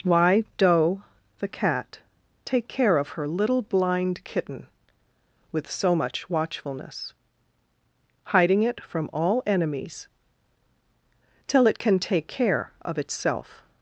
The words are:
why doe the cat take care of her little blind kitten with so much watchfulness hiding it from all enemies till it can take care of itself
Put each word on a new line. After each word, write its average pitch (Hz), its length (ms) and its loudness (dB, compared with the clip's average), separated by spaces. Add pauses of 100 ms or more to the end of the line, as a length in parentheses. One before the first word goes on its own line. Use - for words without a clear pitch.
why 180 420 4 (120)
doe 175 460 4 (360)
the 202 80 -4
cat 147 520 -4 (440)
take 247 240 -2
care 214 300 2
of 143 120 -2
her 147 180 -6
little 208 340 0
blind 185 640 0
kitten 131 440 -8 (840)
with 156 180 -4
so 180 240 0
much - 360 -4
watchfulness - 840 -6 (1080)
hiding 190 400 4
it 240 180 -2
from - 300 -6
all 185 340 0
enemies 165 600 -2 (1400)
till 254 180 6
it - 140 4
can 202 180 4
take 180 300 -2
care 185 440 -2 (100)
of 151 160 -6
itself - 680 -6 (180)